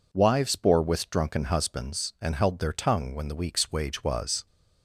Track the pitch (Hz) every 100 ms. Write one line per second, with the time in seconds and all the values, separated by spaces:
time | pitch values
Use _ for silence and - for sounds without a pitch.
0 | _ 92 104 135 135 - 101 85 80 82
1 | - 87 78 80 71 85 - 67 65 82
2 | - _ 82 78 98 90 80 - - 101
3 | 65 71 76 76 87 - - 80 73 -
4 | - 60 52 - - _ _ _